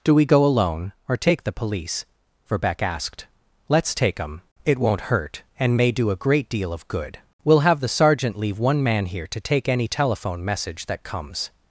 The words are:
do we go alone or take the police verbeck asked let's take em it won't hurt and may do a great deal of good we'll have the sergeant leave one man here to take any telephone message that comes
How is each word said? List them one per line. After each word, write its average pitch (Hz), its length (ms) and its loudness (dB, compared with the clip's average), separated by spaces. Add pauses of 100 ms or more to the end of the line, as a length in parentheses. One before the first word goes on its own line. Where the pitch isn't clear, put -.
do 151 120 6
we 151 100 6
go 143 180 6
alone 98 500 2 (140)
or 127 80 0
take - 280 0
the 107 80 -4
police 101 540 -6 (440)
verbeck 92 320 -2
asked - 460 -6 (420)
let's 156 240 2
take 107 260 0
em 78 220 -8 (240)
it 139 140 2
won't 107 220 2
hurt 82 420 -4 (160)
and 123 180 2
may 123 140 4
do 113 180 0
a 98 60 0
great 139 340 0
deal 95 240 -4
of 82 140 -12
good - 320 -6 (240)
we'll 151 160 6
have 156 200 2
the 131 80 -2
sergeant 131 500 2
leave 104 200 -4
one 135 240 2
man 110 240 0
here 87 220 -8
to - 120 -8
take 139 300 -2
any 123 180 0
telephone 104 560 -2
message 92 440 -6
that 95 160 -8
comes - 480 -8 (180)